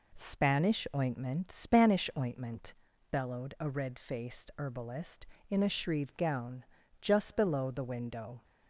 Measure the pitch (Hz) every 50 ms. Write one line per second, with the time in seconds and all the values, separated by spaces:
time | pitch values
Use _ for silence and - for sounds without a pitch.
0 | _ _ - - - - - - 151 139 139 143 165 202 226 - - - - 139
1 | 135 127 120 - 131 127 131 165 185 - - - - - - 233 226 220 202 175
2 | - - - 151 131 120 - - 127 117 117 - - - - _ _ _ _ _
3 | _ _ - 139 131 123 123 123 127 135 131 - 151 151 131 143 135 131 127 -
4 | - - 135 117 120 123 - - - - - - 143 139 120 127 117 117 120 143
5 | 180 - - - - - - - _ - 202 196 202 202 - - - 185 160 147
6 | 143 131 _ - 175 160 143 127 120 123 127 127 - - - _ _ _ - -
7 | - - 208 208 - - - - 214 185 151 135 131 131 123 139 131 120 123 120
8 | 120 120 120 117 110 110 120 117 _ _ _ _ _